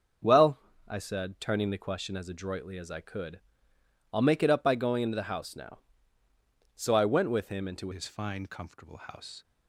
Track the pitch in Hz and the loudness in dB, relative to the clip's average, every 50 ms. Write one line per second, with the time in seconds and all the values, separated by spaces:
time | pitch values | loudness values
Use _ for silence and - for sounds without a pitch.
0 | _ _ _ _ - 110 123 143 156 151 139 _ _ _ _ _ - - 98 98 | _ _ _ _ 4 8 10 10 10 8 6 _ _ _ _ _ -14 -10 -8 -8
1 | - - 104 95 92 95 95 _ - - 107 104 104 101 98 95 - - 95 90 | -6 -6 -6 -6 -6 -6 -10 _ -2 0 0 2 2 0 -2 -4 -4 -6 -6 -6
2 | - - 95 92 87 90 90 85 95 95 95 92 67 92 95 92 87 82 82 82 | -6 -8 -8 -8 -8 -8 -10 -8 -6 -6 -6 -6 -8 -10 -10 -10 -10 -10 -10 -12
3 | - - - 107 90 80 80 - _ _ _ _ _ _ _ _ _ _ _ _ | -12 -8 -8 -8 -8 -8 -12 -16 _ _ _ _ _ _ _ _ _ _ _ _
4 | _ _ - 107 123 143 156 156 160 147 151 143 - 143 131 120 127 123 123 120 | _ _ 0 4 4 4 4 4 4 4 4 4 4 0 2 2 0 0 0 0
5 | 120 113 110 107 98 98 98 82 73 - - - 62 57 - - _ _ _ _ | 0 0 -2 -4 -4 -4 -6 -6 -8 -10 -14 -14 -14 -16 -18 -20 _ _ _ _
6 | _ _ _ _ _ _ _ _ _ _ _ _ _ _ _ - - 123 113 110 | _ _ _ _ _ _ _ _ _ _ _ _ _ _ _ -6 0 4 6 6
7 | 104 104 127 170 196 135 120 107 98 - 101 98 98 95 92 - - 92 85 90 | 6 6 4 2 2 2 0 0 -2 -2 -6 -4 -4 -6 -6 -8 -8 -8 -8 -8
8 | - - - - 107 104 98 95 98 - - - 87 80 - - - 78 78 - | -12 -10 -8 -6 -6 -4 -4 -6 -8 -10 -10 -12 -12 -12 -14 -20 -20 -18 -18 -16
9 | - - - - - - - - _ _ _ _ _ | -14 -16 -16 -16 -16 -16 -18 -18 _ _ _ _ _